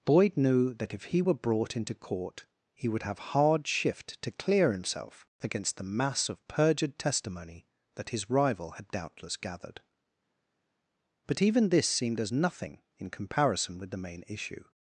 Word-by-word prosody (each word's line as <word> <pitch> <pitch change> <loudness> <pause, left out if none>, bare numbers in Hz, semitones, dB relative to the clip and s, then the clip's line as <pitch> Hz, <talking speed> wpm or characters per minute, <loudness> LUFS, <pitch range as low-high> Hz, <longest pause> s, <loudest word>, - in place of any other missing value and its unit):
Boyd 180 +8 +7
knew 130 -2 +4
that 110 -2 -6
if 105 - -9
he 175 +1 +2
were 180 -10 +1
brought 115 +1 +1
into 115 0 -4
court 90 -2 -7 0.3
he 120 - -3
would 110 0 -2
have 100 -2 -7
hard 150 +1 +4
shift - - -1
to - - -5
clear 190 - +3
himself 90 -2 -6 0.2
against - - -2
the 95 - -9
mass 130 +8 0
of - - -10
perjured 155 -2 +2
testimony 85 - -3 0.3
that - - -9
his 110 -3 -4
rival 125 - +2
had - - -15
doubtless - - -7
gathered; - - -11 1.4
but - - -2
even 215 0 +5
this 165 -5 +5
seemed 115 -2 +1
as 115 - -2
nothing 165 +8 -2 0.2
in 95 - -9
comparison 100 -4 0
with 95 0 -11
the 100 - -8
main 90 -2 -10
issue. 105 0 -8
120 Hz, 165 wpm, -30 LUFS, 100-150 Hz, 1.4 s, Boyd